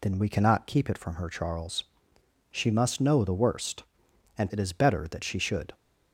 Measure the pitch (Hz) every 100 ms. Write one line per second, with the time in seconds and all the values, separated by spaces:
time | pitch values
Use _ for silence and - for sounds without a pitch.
0 | 104 92 104 - 107 107 - 143 135 101
1 | - 85 85 - 85 82 82 - - _
2 | _ _ _ _ _ - 117 110 123 -
3 | 135 151 95 92 120 - - - - _
4 | _ _ _ - 104 104 95 87 135 85
5 | 80 - - 95 - 98 - - _ _
6 | _